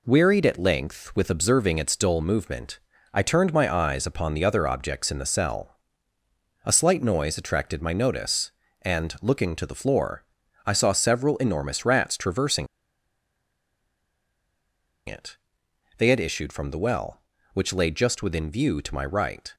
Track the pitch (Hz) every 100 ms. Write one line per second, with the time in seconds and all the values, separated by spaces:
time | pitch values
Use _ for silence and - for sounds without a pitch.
0 | 120 139 180 202 147 - 92 71 69 -
1 | - - 92 82 92 131 101 80 73 -
2 | 98 82 78 107 - 60 - - _ _
3 | _ 101 101 165 190 156 123 87 76 67
4 | 78 - 80 76 92 104 73 65 - 67
5 | - 71 67 - 80 52 - _ _ _
6 | _ _ _ _ _ _ - - 165 185
7 | 117 85 73 - - 76 - 78 82 90
8 | 127 64 - - - _ _ _ 98 85
9 | 82 - 104 135 92 80 69 - - 127
10 | 64 - _ _ _ _ - 101 107 95
11 | - 123 139 143 127 78 69 67 117 127
12 | - - 98 92 139 - - _ _ _
13 | _ _ _ _ _ _ _ _ _ _
14 | _ _ _ _ _ _ _ _ _ _
15 | - - - - _ _ _ _ _ _
16 | 117 127 78 - 71 - 71 80 113 95
17 | 50 - _ _ _ 98 92 92 85 76
18 | 120 - 101 82 78 104 147 76 - 69
19 | 69 98 80 - -